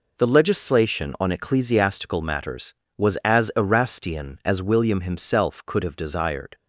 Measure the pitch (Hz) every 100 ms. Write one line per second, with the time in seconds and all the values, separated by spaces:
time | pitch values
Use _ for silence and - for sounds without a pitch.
0 | _ - 120 143 165 196 - 127 113 -
1 | 71 - 92 87 - 131 123 110 98 -
2 | - 90 78 73 67 64 - _ _ -
3 | 104 95 107 117 110 - 98 113 123 -
4 | 90 78 69 69 - 95 95 113 117 98
5 | 90 87 - 113 85 - - 107 87 71
6 | 78 82 82 69 69 -